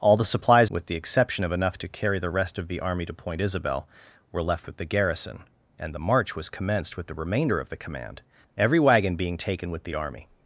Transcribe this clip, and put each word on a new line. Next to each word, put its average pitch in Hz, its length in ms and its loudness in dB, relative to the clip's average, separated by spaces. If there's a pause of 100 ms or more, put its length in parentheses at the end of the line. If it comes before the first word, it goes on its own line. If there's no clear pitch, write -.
All 107 160 8
the 110 80 2
supplies 120 460 6
with 87 160 -4
the 87 80 -4
exception 101 500 0
of 85 80 0
enough 90 260 0
to 98 100 -8
carry 98 300 -2
the 87 120 -2
rest 90 280 -2
of 85 100 -8
the 87 120 -6
army 90 240 -2
to 85 80 -8
Point 82 300 -6
Isabel, 80 440 -2 (460)
were 87 100 -2
left 82 240 -2
with - 120 -14
the 90 80 -6
garrison, 92 540 0 (380)
and 80 160 -8
the 76 40 -8
march 104 360 0
was 80 140 -6
commenced 95 480 -4
with 87 120 -10
the - 60 -10
remainder 92 460 -2
of 67 80 -10
the - 80 -10
command, 64 460 -12 (340)
every 120 240 4
wagon 110 360 6
being 87 200 -2
taken 90 340 -4
with 82 140 -8
the 85 100 -8
army. 76 340 -8 (180)